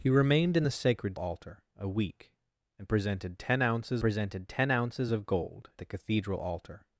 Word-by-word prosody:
He 135 - +2
remained 145 +6 +6
in 160 - +4
the 140 - +2
sacred 110 -6 0
altar 85 -1 -8
a 100 - -7
week, 100 -3 -4 0.4
and 100 - -15
presented 100 -3 -1
ten 125 +4 +1
ounces 115 0 +1
presented 105 -4 -1
ten 130 +4 +1
ounces 120 0 +1
of 110 -3 -1
gold, - - -3
the - - -12
Cathedral 105 -4 -3
altar. 90 -2 -8
110 Hz, 170 wpm, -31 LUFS, 100-130 Hz, 0.4 s, remained